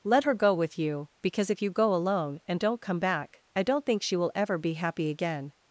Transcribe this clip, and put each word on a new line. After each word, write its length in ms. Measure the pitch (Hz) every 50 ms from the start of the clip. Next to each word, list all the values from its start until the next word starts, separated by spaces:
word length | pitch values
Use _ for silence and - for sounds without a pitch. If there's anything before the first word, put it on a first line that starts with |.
| _
Let 200 | 202 233 277
her 120 | 285 294 262
go 200 | 202 214 202 190
with 260 | 170 165 156 - -
you, 300 | 160 151 147 143 147 - _ _
because 300 | - 190 - - 202 185
if 100 | 208 -
you 100 | 202 202
go 220 | 180 - 220 220 190
alone 460 | 170 170 190 202 185 156 143 139 160 _
and 120 | - 175 170
don't 220 | - 214 233 233
come 180 | - - 175 170
back, 420 | 180 185 180 151 139 - - - _ _ _
I 80 | 190 190
don't 200 | 240 269 294 277
think 200 | - 226 202 -
she 120 | - 190
will 160 | 175 175 165 -
ever 240 | 190 208 202 190 165
be 160 | 156 165 160
happy 340 | 156 175 165 - - 160 151
again." 440 | 147 151 180 170 160 143 135 147 _ _ _ _